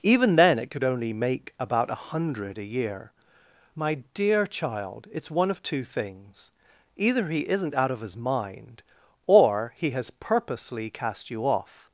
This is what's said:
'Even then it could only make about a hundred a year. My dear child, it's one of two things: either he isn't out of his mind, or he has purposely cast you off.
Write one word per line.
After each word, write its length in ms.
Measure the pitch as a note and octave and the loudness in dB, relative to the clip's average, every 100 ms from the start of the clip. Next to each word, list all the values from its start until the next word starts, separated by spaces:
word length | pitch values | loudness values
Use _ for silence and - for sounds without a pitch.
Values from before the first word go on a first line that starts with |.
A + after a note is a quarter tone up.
'Even 320 | G3 A#3+ B3 | 4 4 6
then 220 | E3 F3 A#2+ | 8 6 6
it 140 | B2 | -2
could 120 | C#3 | -2
only 300 | C3 B2+ A2+ | 0 0 -4
make 400 | A2 B2 C3 - - | -2 -2 -2 -6 -10
about 300 | A#2+ A#2 A#2+ | -2 0 0
a 40 | |
hundred 600 | - - D#3+ E3 A#2 G2+ G2+ | -4 -6 -4 -4 -4 -8 -8
a 60 | |
year. 480 | G2+ B2 A2+ G2 - _ _ _ _ _ _ | -6 -4 -4 -6 -14 _ _ _ _ _ _
My 240 | D#3 D3+ D3 - | -6 -4 -4 -8
dear 320 | - G3+ G#3+ G3+ | -2 2 2 0
child, 600 | - D3 G#2+ G2 A2 D3+ | -4 -4 -4 -6 -10 -10
it's 180 | A#2+ - | -12 -4
one 200 | D#3+ F#3 | 0 0
of 120 | F#3+ | -2
two 220 | - C#3+ | -6 -6
things: 640 | A#2+ - G#2 F#2+ G2+ - - _ _ _ _ - | -4 -6 -6 -10 -20 -20 -20 _ _ _ _ -2
either 320 | G#3+ B3+ E3+ | 0 0 0
he 200 | D#3 C#3+ | -2 0
isn't 260 | G3 E3+ | -2 0
out 160 | C#3 C3 | 0 0
of 100 | B2 | -2
his 160 | A2 F#2+ | -8 -6
mind, 680 | B2 C3 G2+ A2 A2 A#2 _ _ _ _ - | -2 -2 -4 -12 -18 -20 _ _ _ _ 6
or 460 | G3+ B2+ G2+ A#2 - | 8 8 2 -4 -4
he 140 | D#3 | -4
has 200 | B2+ A#2 | -2 -6
purposely 800 | _ - A3+ - B2 - A#2+ A2 | _ 0 0 0 -8 -6 -8 -8
cast 420 | - A#2 G2+ - | -4 -6 -6 -10
you 160 | A2 C3 | -4 -2
off. 360 | G#2 - - _ | -2 -4 -20 _